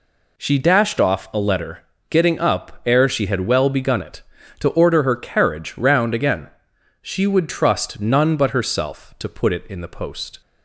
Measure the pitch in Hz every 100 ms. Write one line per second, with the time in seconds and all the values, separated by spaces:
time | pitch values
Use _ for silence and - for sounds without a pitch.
0 | _ _ _ _ - 143 160 185 208 -
1 | 95 95 - 107 101 92 80 82 _ _
2 | _ 156 170 165 165 95 - - 120 123
3 | 131 - 95 95 95 127 135 135 131 117
4 | 78 - - _ - - 143 - 170 165
5 | 131 120 - - 127 78 80 - 123 139
6 | 117 117 143 87 71 _ _ _ _ _
7 | - - 202 196 156 - 139 101 - 110
8 | 107 139 156 151 135 127 110 - 73 -
9 | - - 107 - - 87 - 92 85 -
10 | 78 67 - - _ _